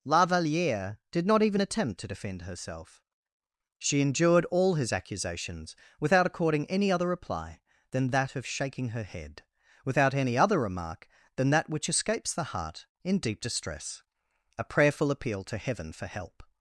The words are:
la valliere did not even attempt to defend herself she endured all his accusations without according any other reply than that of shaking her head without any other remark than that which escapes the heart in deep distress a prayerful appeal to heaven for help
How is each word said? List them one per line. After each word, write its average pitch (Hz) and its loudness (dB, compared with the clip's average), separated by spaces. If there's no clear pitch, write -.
la 160 6
valliere 156 0
did 170 0
not 214 6
even 202 2
attempt 185 -2
to 101 -8
defend 95 -8
herself 85 -12
she - 0
endured 170 6
all 185 2
his 123 0
accusations 87 -6
without 180 4
according 156 0
any 196 0
other 175 0
reply 82 -6
than 131 0
that 135 0
of 127 -6
shaking 127 -6
her 113 -6
head 76 -12
without 135 2
any 131 0
other 202 4
remark 90 -4
than 135 2
that 156 2
which 156 -4
escapes - -2
the - -6
heart 80 -6
in 185 0
deep 110 -4
distress - -8
a 113 -4
prayerful 147 2
appeal 101 -4
to - -8
heaven 90 -6
for - -12
help - -12